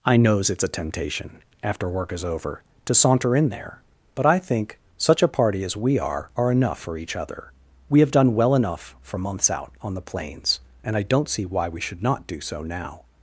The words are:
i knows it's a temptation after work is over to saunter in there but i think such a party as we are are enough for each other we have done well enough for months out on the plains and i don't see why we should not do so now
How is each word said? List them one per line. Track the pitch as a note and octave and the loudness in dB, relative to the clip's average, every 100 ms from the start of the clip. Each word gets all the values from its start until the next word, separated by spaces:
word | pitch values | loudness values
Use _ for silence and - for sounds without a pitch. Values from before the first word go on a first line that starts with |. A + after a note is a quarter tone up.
i | B2+ A#2+ | 6 6
knows | A2+ G#2 G2 | 6 4 0
it's | F2+ | -2
a | F#2+ | -2
temptation | - D#2+ - D2+ - D#2+ - _ _ | -2 -6 -6 -6 -8 -12 -18 _ _
after | G#2 G2+ F2+ | -6 -4 -4
work | F#2 F2+ | -4 -6
is | F2 | -6
over | F2 E2 D2+ - _ _ | -6 -4 -6 -10 _ _
to | - | -2
saunter | A#2+ C3+ C3 B2 | 2 4 4 2
in | B2+ D3+ | 2 0
there | G2 - - _ _ _ | -4 -14 -18 _ _ _
but | - | 0
i | C#3 F3+ | 2 2
think | - A#2 G#2 - _ _ | 0 -2 -2 -10 _ _
such | - G3+ | 2 4
a | F3 | 4
party | - A2+ G2 | 2 0 0
as | F#2 G#2 | -6 -2
we | A#2+ C3 | 0 0
are | C#2+ C#2+ - | 0 -6 -6
are | - B2 | -2 0
enough | B2+ B2 - | 2 0 -2
for | - E2 | -8 -8
each | E2 | -8
other | - D2+ - - _ _ _ _ | -8 -8 -10 -16 _ _ _ _
we | C#3+ | 4
have | D3 | 6
done | C#3+ C3 | 6 6
well | A2 A#2+ | 4 4
enough | C#3 G2+ E2 - - | 4 2 -4 -12 -20
for | - F#2 | -10 -6
months | G2 F#2+ - | -6 -2 -2
out | D2+ C#2 - | -2 -8 -12
on | G#2+ | -8
the | F#2 | -8
plains | - D#2+ D2+ C#2 - - - - | -8 -8 -8 -6 -4 -4 -8 -10
and | A2+ | -4
i | A2 | -4
don't | G2+ C3 D3+ | 2 0 0
see | - | -6
why | F2+ F#2 F2 | -4 -2 -4
we | E2 | -6
should | - F2 | -10 -4
not | A2+ C3+ - | -2 -2 -6
do | E2 | -10
so | - D#2 | -8 -8
now | D#2+ F2 D#2+ C#2+ _ _ | -8 -8 -10 -14 _ _